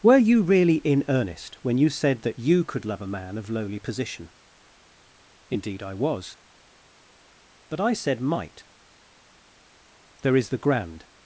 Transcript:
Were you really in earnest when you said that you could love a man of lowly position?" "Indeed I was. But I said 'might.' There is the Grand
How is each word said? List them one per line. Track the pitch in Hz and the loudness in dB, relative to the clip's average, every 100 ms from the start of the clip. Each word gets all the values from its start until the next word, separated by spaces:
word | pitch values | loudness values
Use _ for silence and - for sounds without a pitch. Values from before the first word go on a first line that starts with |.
Were | 220 269 | 8 8
you | 220 233 | 6 4
really | 175 190 175 160 | 6 4 4 2
in | 156 139 135 | 2 2 2
earnest | 131 98 80 - - | 0 -2 -8 -18 -8
when | 127 123 | -2 2
you | 151 | 2
said | - 147 120 | 2 -2 0
that | 117 110 | -4 -4
you | 120 180 | 0 2
could | 165 120 | 0 -6
love | 104 95 | -6 -8
a | 98 | -8
man | 98 92 104 | -8 -8 -10
of | 104 | -6
lowly | 113 104 101 | -6 -6 -8
position?" | - 117 127 - 85 _ _ _ _ _ _ _ _ _ _ _ _ | -8 -8 -8 -10 -18 _ _ _ _ _ _ _ _ _ _ _ _
"Indeed | 117 104 95 | -6 -6 -10
I | 98 | -12
was. | 98 147 107 90 - _ _ _ _ _ _ _ _ _ _ _ _ _ | -6 -4 -4 -8 -20 _ _ _ _ _ _ _ _ _ _ _ _ _
But | 156 | -4
I | 214 | -2
said | 240 147 120 | -2 -2 -2
'might.' | 131 156 82 - - _ _ _ _ _ _ _ _ _ _ _ _ _ _ _ | -2 -4 -6 -16 -20 _ _ _ _ _ _ _ _ _ _ _ _ _ _ _
There | 135 | 2
is | 131 117 | 2 0
the | 127 | -2
Grand | 143 127 87 80 - _ | 0 -2 -4 -14 -20 _